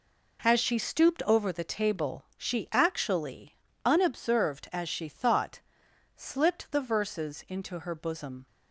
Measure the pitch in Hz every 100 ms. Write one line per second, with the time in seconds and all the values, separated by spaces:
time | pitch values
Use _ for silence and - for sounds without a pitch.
0 | _ _ _ _ 226 233 - 233 - -
1 | 330 330 - 220 202 175 165 - 214 190
2 | 143 - _ _ - 240 - 233 330 -
3 | - 180 147 85 104 _ _ _ 233 320
4 | 359 233 - 233 175 143 - 180 170 -
5 | 156 - 247 175 87 - _ _ _ _
6 | _ _ - 269 311 - - 285 247 214
7 | 208 - 156 143 - 190 185 175 175 160
8 | 165 160 139 127 127 _ _